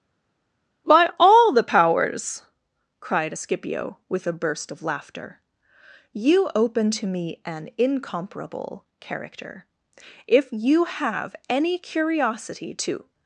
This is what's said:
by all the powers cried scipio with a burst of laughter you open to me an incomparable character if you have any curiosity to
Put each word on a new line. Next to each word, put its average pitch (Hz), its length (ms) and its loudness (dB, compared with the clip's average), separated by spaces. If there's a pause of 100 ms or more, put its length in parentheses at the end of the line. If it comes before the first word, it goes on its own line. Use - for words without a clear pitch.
(880)
by 330 220 8 (100)
all 440 320 8
the 240 120 4
powers - 800 0 (560)
cried 160 380 -4
scipio - 640 -6 (100)
with 185 180 -4
a 175 60 -2
burst 160 400 -6
of 143 100 -14
laughter - 560 -10 (760)
you 311 440 2
open 220 360 2
to 214 140 -6
me 180 380 -6
an 156 340 -10
incomparable 226 1040 -4 (140)
character - 680 -12 (600)
if 269 240 4
you 262 340 2
have 226 520 -6 (120)
any 320 300 0
curiosity 311 960 -4
to - 300 -6 (220)